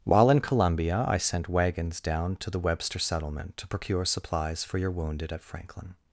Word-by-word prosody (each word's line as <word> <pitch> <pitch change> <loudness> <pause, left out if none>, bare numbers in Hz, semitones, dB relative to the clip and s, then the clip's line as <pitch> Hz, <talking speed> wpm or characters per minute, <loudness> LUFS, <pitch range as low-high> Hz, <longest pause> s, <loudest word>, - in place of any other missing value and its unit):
While 115 +6 +8
in 145 0 +6
Columbia 85 -9 +2
I - - +3
sent 85 -2 0
wagons 90 -2 0
down 85 +3 -2
to - - -7
the 95 - -3
Webster 85 -2 -1
settlement 80 +3 -3
to 100 - -9
procure 95 -2 -3
supplies 85 -3 -1
for - - -5
your 95 0 -1
wounded 80 -2 -5
at 80 - -9
Franklin. 90 +4 -14
85 Hz, 185 wpm, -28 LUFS, 80-95 Hz, -, While